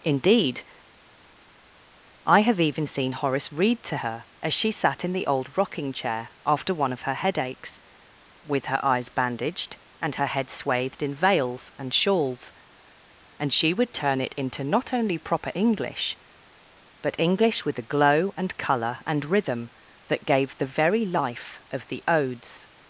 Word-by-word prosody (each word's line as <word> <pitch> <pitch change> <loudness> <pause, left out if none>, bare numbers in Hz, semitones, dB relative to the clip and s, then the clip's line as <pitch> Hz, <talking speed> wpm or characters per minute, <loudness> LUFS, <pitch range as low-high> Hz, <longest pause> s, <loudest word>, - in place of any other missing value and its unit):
Indeed, 155 - +3 1.6
I 205 - +8
have 230 -2 +2
even 155 -1 +1
seen 130 -2 -1
Horace 135 +3 0
read 215 +10 +2
to - - +1
her 115 0 -6 0.2
as 160 - +1
she 220 - +6
sat 205 - +2
in 180 - -2
the 185 - -3
old 135 -1 -1
rocking 165 -8 -2
chair 115 -1 -4
after 150 +5 +1
one 140 -6 -1
of 125 - -8
her 135 - -1
headaches, 130 -6 -2 0.6
with 140 -4 -3
her 135 - -1
eyes 125 -2 +2
bandaged, 125 -2 0 0.2
and - - -2
her 140 - 0
head 135 -1 -3
swathed 130 +4 0
in 140 -1 -2
veils 140 -6 +1
and 130 -2 -8
shawls, 150 -11 +2 0.9
and 145 -3 0
she 160 +5 +7
would 245 +6 0
turn 140 -2 +1
it 130 - -3
into 135 0 -4
not 220 - 0
only 220 -8 0
proper 165 0 -3
English, 215 +4 0 0.9
but - - -1
English 205 +7 +3
with 145 -2 -3
a 120 -2 -8
glow 145 - +4
and 185 -1 -4
color 120 -2 -1
and 150 -2 -1
rhythm 135 - -1 0.4
that - - -2
gave 135 -2 +1
the 145 - -1
very 160 +11 +2
life 140 - -4
of - - -7
the - - -8
odes. 135 -8 0
145 Hz, 160 wpm, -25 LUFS, 130-180 Hz, 1.6 s, I